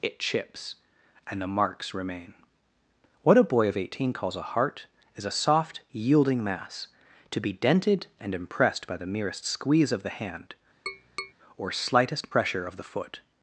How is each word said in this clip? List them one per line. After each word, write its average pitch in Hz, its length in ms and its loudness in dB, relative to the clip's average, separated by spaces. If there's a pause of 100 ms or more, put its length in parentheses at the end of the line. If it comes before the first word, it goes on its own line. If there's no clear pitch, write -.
It - 160 -6
chips, - 580 -6 (540)
and 98 120 -6
the 92 60 -4
marks 98 460 -2
remain. 90 400 -8 (880)
What 170 160 8
a 254 60 8
boy 113 240 4
of 98 100 0
eighteen 123 360 -2
calls 92 220 -4
a 90 60 -6
heart - 460 -2 (280)
is 101 100 -10
a 98 60 -4
soft 160 500 0 (100)
yielding 131 520 4
mass, - 440 -6 (420)
to - 100 -2
be 104 140 -2
dented 117 540 2 (120)
and 101 140 -6
impressed 92 540 0
by 90 100 -6
the 87 80 -8
merest 98 400 -6
squeeze 147 460 2
of 110 100 -2
the 98 80 -6
hand, 87 460 -10 (1000)
or 98 140 -6
slightest - 600 0
pressure 107 380 0
of 90 120 -10
the 101 60 -14
foot. - 360 -10 (240)